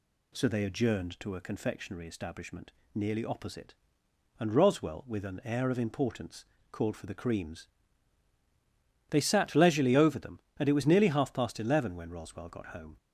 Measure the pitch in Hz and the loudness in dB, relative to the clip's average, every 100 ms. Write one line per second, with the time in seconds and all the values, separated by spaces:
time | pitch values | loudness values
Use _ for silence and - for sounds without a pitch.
0 | _ _ _ - 123 107 101 90 117 104 | _ _ _ -2 0 0 -2 0 0 0
1 | 90 - 107 92 - 101 127 - - 87 | -4 -8 -8 -8 -8 -6 -6 -6 -10 -10
2 | 82 - 92 82 87 87 - _ _ 107 | -12 -10 -10 -10 -12 -14 -16 _ _ -4
3 | 104 110 117 120 113 - - _ _ _ | -2 -2 -4 -8 -8 -12 -16 _ _ _
4 | _ _ _ _ 110 117 196 175 85 80 | _ _ _ _ 0 6 6 4 -6 -8
5 | 127 107 98 92 117 120 131 127 113 - | -6 -6 -6 -8 -6 -2 -2 0 -2 -2
6 | 127 - 82 - - _ _ - 110 104 | -4 -4 -14 -14 -20 _ _ -2 -2 -2
7 | 98 98 123 107 80 80 - _ _ _ | -12 -6 -2 -2 -4 -12 -18 _ _ _
8 | _ _ _ _ _ _ _ _ _ _ | _ _ _ _ _ _ _ _ _ _
9 | _ 151 - 208 180 143 175 151 127 131 | _ 0 4 2 4 6 6 6 4 6
10 | 156 117 - 87 _ _ 143 147 143 185 | 6 2 -10 -18 _ _ 2 4 6 6
11 | 214 143 131 - 120 - 110 151 113 87 | 6 2 0 -2 -4 -2 0 0 0 -6
12 | 85 85 78 - 85 - - 87 78 76 | -10 -10 -12 -14 -14 -14 -14 -14 -14 -20
13 | _ | _